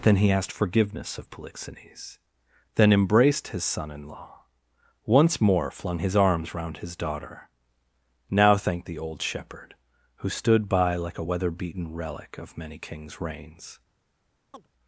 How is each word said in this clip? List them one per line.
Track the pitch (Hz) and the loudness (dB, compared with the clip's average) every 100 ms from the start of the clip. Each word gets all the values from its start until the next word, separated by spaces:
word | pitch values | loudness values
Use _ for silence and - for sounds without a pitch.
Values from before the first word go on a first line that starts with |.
Then | 113 98 | 4 4
he | 104 | 4
asked | 98 - | 2 -2
forgiveness | - 92 107 101 98 - - | -4 0 0 0 -4 -10 -12
of | - | -14
Polixenes; | - 76 - - - - - - - _ _ _ _ _ - | -16 -16 -14 -16 -16 -20 -18 -20 -20 _ _ _ _ _ 4
then | 104 | 6
embraced | 101 95 107 139 139 - | 6 6 4 4 2 -6
his | 90 - | -8 -6
son | - 76 | -6 -8
in | 73 73 | -10 -14
law; | 73 87 - _ _ _ _ _ _ | -16 -18 -20 _ _ _ _ _ _
once | - 120 165 - | 4 6 6 4
more | 104 90 71 | 4 4 0
flung | - 95 87 | -6 -6 -2
his | 95 101 | 2 4
arms | 98 82 80 | 4 2 -2
round | 85 82 - | -8 -8 -8
his | 87 85 | -12 -8
daughter; | 80 76 - - - _ _ _ _ _ _ _ _ | -6 -6 -10 -16 -20 _ _ _ _ _ _ _ _
now | 98 104 101 | 6 6 6
thanked | - 87 - | 2 -4 -6
the | 78 | -8
old | 80 78 | -8 -6
shepherd, | - - - - - - _ _ _ _ | -8 -8 -12 -16 -16 -20 _ _ _ _
who | 98 | -6
stood | - - 113 101 | -2 4 4 4
by | 95 90 | 0 2
like | 87 85 85 | 0 -6 -6
a | |
weather | 82 87 90 | -4 -2 -2
beaten | 85 87 90 82 | -4 -8 -6 -8
relic | 82 80 73 - - | -6 -8 -10 -12 -14
of | 67 - | -14 -12
many | 80 78 | -12 -12
Kings' | - 78 78 - | -12 -12 -12 -8
reigns. | 82 78 78 80 - - _ _ _ _ _ _ _ 262 _ _ | -8 -8 -14 -18 -20 -20 _ _ _ _ _ _ _ -20 _ _